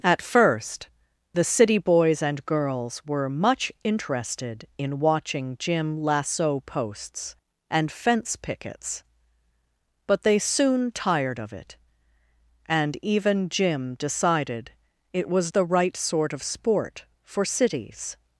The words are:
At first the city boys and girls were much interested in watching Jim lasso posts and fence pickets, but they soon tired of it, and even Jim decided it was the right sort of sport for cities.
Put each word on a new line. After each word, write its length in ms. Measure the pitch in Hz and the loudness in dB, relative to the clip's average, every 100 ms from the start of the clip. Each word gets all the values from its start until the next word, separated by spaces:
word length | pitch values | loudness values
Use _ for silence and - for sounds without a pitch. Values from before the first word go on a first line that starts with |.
At 180 | 185 175 | 4 2
first 680 | - 247 202 110 - - - _ _ _ _ | 4 6 6 4 -6 -12 -16 _ _ _ _
the 100 | 175 | -2
city 340 | 165 - 226 214 | 0 4 6 4
boys 440 | 175 170 160 156 | 4 4 6 2
and 240 | 151 143 | 0 -4
girls 560 | - 156 143 127 120 - | -2 0 0 -2 -6 -10
were 240 | 147 143 135 | -6 -4 -2
much 420 | 139 208 262 - - | 0 2 2 -4 -4
interested 840 | 220 214 - 127 117 - 123 110 - - | -2 -2 -2 -4 -4 -8 -8 -10 -14 -6
in 220 | 139 139 | -4 2
watching 560 | 156 156 - 151 131 127 | 2 2 -2 -6 -6 -6
Jim 440 | - 170 156 156 | -2 0 -2 -2
lasso 580 | 151 147 143 - 156 139 | 0 0 0 -2 0 -2
posts 720 | - 156 110 104 - - - - _ _ _ | -4 -4 -4 -6 -14 -12 -14 -16 _ _ _
and 200 | 156 156 | -2 -2
fence 440 | - 240 233 - | 0 0 0 -2
pickets, 680 | - - - - - - - _ _ _ _ _ _ _ _ _ _ - | -8 -8 -8 -10 -12 -10 -10 _ _ _ _ _ _ _ _ _ _ -2
but 160 | 202 | 2
they 140 | 220 208 | 4 2
soon 520 | - - 277 254 247 | 2 2 2 2 -2
tired 480 | - 196 160 131 123 | -2 0 0 0 -4
of 140 | 107 | -8
it, 240 | 101 - - _ _ _ _ _ _ _ _ | -12 -16 -20 _ _ _ _ _ _ _ _
and 320 | - 160 147 - | -2 0 0 -2
even 460 | 214 208 202 202 180 | 0 2 2 0 0
Jim 480 | - 190 147 127 | 0 0 0 -4
decided 760 | 123 147 - 180 165 135 117 131 _ _ _ _ | -4 -4 0 2 2 0 -6 -10 _ _ _ _
it 160 | 139 - | -4 0
was 240 | 185 170 | 0 2
the 140 | 202 175 | 0 2
right 300 | 180 180 - | 2 2 -2
sort 360 | - 160 151 | -2 0 0
of 100 | 139 | -4
sport 640 | - - 233 196 120 - - _ | -8 -4 0 0 0 -10 -20 _
for 200 | _ - | _ -2
cities. 720 | 196 - 247 139 101 - - - _ | -2 2 2 0 -8 -12 -14 -14 _